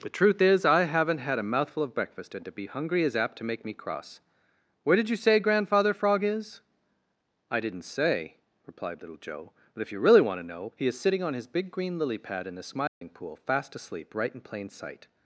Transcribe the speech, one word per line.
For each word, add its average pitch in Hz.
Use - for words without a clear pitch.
"The -
truth 202
is, 185
I 165
haven't 160
had 135
a 110
mouthful 135
of 127
breakfast -
and 92
to 90
be 98
hungry 165
is 131
apt 113
to -
make 113
me 110
cross. -
Where 156
did 220
you 233
say 220
Grandfather 208
Frog 202
is?" 214
"I 117
didn't 95
say," 127
replied 87
Little 80
Joe, 80
"but 110
if 107
you 101
really 190
want 95
to 85
know, 87
he 135
is 123
sitting 190
on 160
his 123
big 185
green 180
lily 131
pad 92
in 90
the 90
Smiling -
Pool 80
fast 131
asleep 90
right 113
in 123
plain 101
sight." -